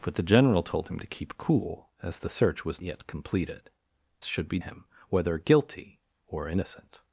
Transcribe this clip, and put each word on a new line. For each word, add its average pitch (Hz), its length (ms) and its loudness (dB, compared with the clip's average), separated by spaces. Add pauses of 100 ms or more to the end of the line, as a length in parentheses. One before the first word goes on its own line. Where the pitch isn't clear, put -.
But - 140 -4
the 98 80 0
General 101 400 6
told - 240 -4
him - 120 -8
to - 80 -12
keep - 300 -10
cool, - 520 0 (120)
as - 180 -6
the - 100 -6
search - 360 2
was 78 160 -6
yet 87 260 -10
completed; - 640 -6 (540)
should 80 240 -6
be 87 100 -2
him - 280 -10 (240)
whether 85 280 0
guilty - 640 2 (280)
or 76 200 -8
innocent. - 540 -6 (120)